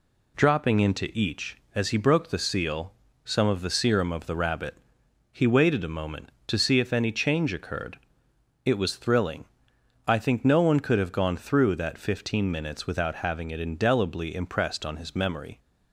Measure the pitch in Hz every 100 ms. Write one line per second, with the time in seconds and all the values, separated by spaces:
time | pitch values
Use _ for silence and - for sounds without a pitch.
0 | _ _ _ - 143 151 131 107 101 95
1 | - 113 95 71 - - _ 107 98 110
2 | 131 160 - 90 - 98 80 76 87 _
3 | _ _ - - 107 92 90 - 120 104
4 | 90 82 - 82 82 80 76 - _ _
5 | _ _ _ - 123 123 165 135 82 80
6 | 78 76 - _ - 110 - 131 123 120
7 | 113 110 143 156 147 87 - 78 - -
8 | _ _ _ _ _ _ - 104 92 -
9 | - 120 90 76 - _ _ _ _ _
10 | - 113 139 120 131 151 170 147 - 110
11 | 90 98 92 87 - 143 120 82 82 -
12 | - 95 - 107 98 80 78 73 - 90
13 | 82 - 87 82 80 80 82 82 110 131
14 | 90 85 82 87 87 - 82 - 78 78
15 | 82 92 95 80 80 - _ _ _